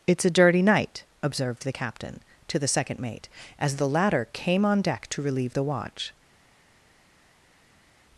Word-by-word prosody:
"It's 180 +1 +3
a 185 - +5
dirty 180 +1 +7
night," 210 0 +3 0.2
observed 130 -4 -3
the 135 - -4
captain, - - -9 0.3
to - - -1
the - - +1
second - - -1
mate, - - -9 0.3
as 145 -1 -1
the 140 -1 0
latter 160 - +1
came 185 +3 +1
on 205 -1 +3
deck 170 -5 -3
to 150 - -4
relieve 130 -3 -3
the 140 - 0
watch. 145 -2 -6
150 Hz, 155 wpm, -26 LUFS, 135-180 Hz, 0.3 s, dirty